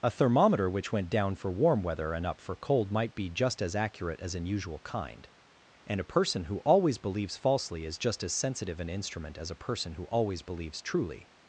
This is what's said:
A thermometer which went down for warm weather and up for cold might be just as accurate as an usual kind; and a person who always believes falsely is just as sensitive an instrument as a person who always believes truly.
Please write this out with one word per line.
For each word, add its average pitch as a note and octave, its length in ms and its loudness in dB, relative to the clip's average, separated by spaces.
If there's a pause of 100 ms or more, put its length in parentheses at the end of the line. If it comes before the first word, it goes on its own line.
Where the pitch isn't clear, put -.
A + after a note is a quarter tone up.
A A#2+ 60 4
thermometer C3 600 4
which F#2+ 220 -2
went F#2+ 200 0
down G2 240 2
for F#2+ 160 -4
warm A2+ 320 4
weather D#2+ 300 -2
and E2+ 120 -2
up E2 160 -4
for F2+ 140 -6
cold A2+ 360 0
might A2 220 0
be F#2+ 160 -4
just A2 320 0
as F2+ 140 -2
accurate G2+ 440 -2
as F2+ 140 -6
an E2+ 140 -4
usual F2+ 320 -2
kind; C2+ 500 -8 (560)
and G2+ 140 -2
a F#2 40 -2
person C#3+ 420 2
who F#2+ 140 -4
always D#3+ 380 6
believes G2+ 400 -2
falsely G#2 480 0
is D#2 140 -6
just A2+ 240 0
as F2+ 100 -4
sensitive F2+ 460 -4
an E2+ 100 -4
instrument E2 480 -6
as D#2+ 140 -8
a E2 40 -6
person F2 400 -6
who F2+ 100 -8
always G#2 380 0
believes E2+ 400 -8
truly. - 480 -4 (180)